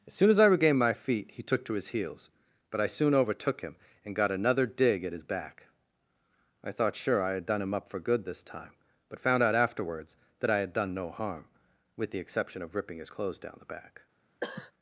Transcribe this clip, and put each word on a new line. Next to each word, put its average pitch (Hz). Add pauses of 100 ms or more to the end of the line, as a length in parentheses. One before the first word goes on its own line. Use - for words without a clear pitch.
As -
soon 208
as 202
I 214
regained 156
my 117
feet 113
he 120
took 127
to 113
his 101
heels, 90 (400)
but 107
I 107
soon 147
overtook 131
him 78 (280)
and 104
got 101
another 117
dig 110
at 85
his 82
back. 82 (960)
I 104
thought 107
sure 113
I 95
had 92
done 104
him 98
up 98
for 98
good 113
this 90
time 78 (380)
but -
found 127
out 110
afterwards 87 (240)
that 107
I 104
had 95
done 98
no 90
harm, 92 (500)
with 107
the -
exception -
of 85
ripping 90
his 78
clothes 98
down -
the -
back. - (800)